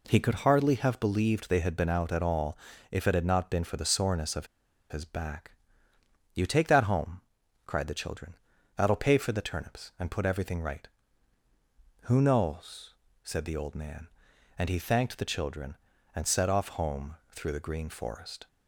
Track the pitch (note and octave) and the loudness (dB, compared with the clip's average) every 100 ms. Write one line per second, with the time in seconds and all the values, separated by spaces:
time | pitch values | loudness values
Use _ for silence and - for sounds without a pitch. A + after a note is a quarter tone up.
0 | - A#2+ A#2+ G#2+ C#3 C#3+ C#3+ C3 C3 A2+ | 4 4 4 2 6 6 6 4 2 2
1 | G#2+ G2+ A2 G#2+ - F2+ F2 E2 E2+ E2+ | 0 2 2 0 2 2 2 0 0 2
2 | E2+ E2+ E2+ D#2+ D2+ - - - - F#2+ | 0 0 0 0 -2 -6 -18 -20 -6 0
3 | G2+ F2 E2+ F#2 F2+ F2 E2+ D#2 D#2 - | 2 2 2 0 2 -2 -2 -4 -2 0
4 | F#2+ F2 D#2 E2 - _ _ _ _ D2+ | 2 0 -2 -6 -8 _ _ _ _ -10
5 | D2 F2 D#2+ D2 - _ _ _ _ _ | -6 -6 -6 -10 -16 _ _ _ _ _
6 | _ _ _ - F2+ D3 D#3+ D3 G#2 F2+ | _ _ _ -4 0 2 6 6 6 0
7 | D2 F2 _ _ _ _ - D#2 D2 D2+ | -2 -10 _ _ _ _ -4 -4 -2 -6
8 | D#2 - - - _ _ _ - G2+ G#2 | -8 -10 -14 -18 _ _ _ 0 2 2
9 | C#3+ C#3+ - G#2 - E2 - - - - | 4 4 4 -4 -4 -8 -8 -16 -20 -6
10 | F2+ - F#2+ F#2+ F2+ F2 D#2+ C#2+ - _ | -4 -2 0 -2 -2 -4 -4 -8 -14 _
11 | _ _ _ _ _ _ _ _ - _ | _ _ _ _ _ _ _ _ -20 _
12 | - B2+ C#3 B2+ E2+ D2 - - - _ | 2 4 6 4 2 -2 -14 -18 -20 _
13 | _ _ - D#2+ D#2 D#2 D2 D2 D2+ D2+ | _ _ -6 -6 -4 -6 -6 -8 -10 -12
14 | D#2+ _ _ _ _ - F2+ F2+ - A#2 | -16 _ _ _ _ -4 -2 -2 2 0
15 | B2 - G2+ - C#2+ D2 C#2 - _ _ | 0 -4 -6 -4 -4 -6 -10 -12 _ _
16 | _ - D#2 - F#2 G2 - - D#2+ C#2 | _ -6 -2 0 2 2 -2 -4 -4 -4
17 | C#2+ D#2+ _ - D#2+ D2 D#2 D#2+ D#2 - | -8 -14 _ -8 -6 -6 -6 -6 -6 -8
18 | B1 A1 - - - _ | -10 -10 -14 -16 -18 _